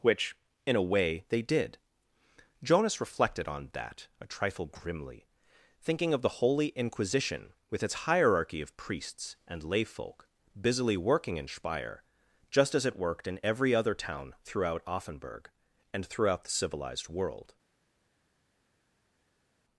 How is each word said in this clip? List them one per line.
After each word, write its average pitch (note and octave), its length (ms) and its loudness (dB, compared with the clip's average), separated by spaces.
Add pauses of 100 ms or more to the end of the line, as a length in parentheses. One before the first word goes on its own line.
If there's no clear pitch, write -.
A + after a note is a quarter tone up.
Which, - 340 2 (300)
in B2+ 100 4
a G#2 60 4
way, F2+ 480 2
they A#2 120 2
did. C3 360 -2 (840)
Jonas F#3+ 360 4
reflected - 480 0
on C#2+ 260 -6
that - 340 -10 (120)
a - 80 -14
trifle F#2+ 380 -4
grimly, D2 600 -10 (540)
thinking D#3+ 340 0
of C3 80 0
the A#2 160 0
Holy C#3+ 300 4
Inquisition A2 880 -2 (160)
with G#2+ 140 -2
its - 220 -4
hierarchy G#2+ 560 4
of - 160 -10
priests - 580 -8 (120)
and E2+ 160 -8
lay F#2+ 200 0
folk, - 440 -10 (320)
busily A#2+ 380 2
working G2+ 400 2
in C#2 100 -6
Speyer C2 560 -6 (480)
just C#3 240 4
as C3+ 100 2
it A#2+ 140 -2
worked E2+ 280 -2
in F#2 160 -6
every A#2 320 2
other A2+ 180 2
town C#2 500 -8
throughout E2+ 440 -2
Offenburg, D2 640 -10 (420)
and G2 140 -6
throughout G2 380 0
the - 60 -12
civilized C#2+ 560 -6
world. E2 460 -6 (2250)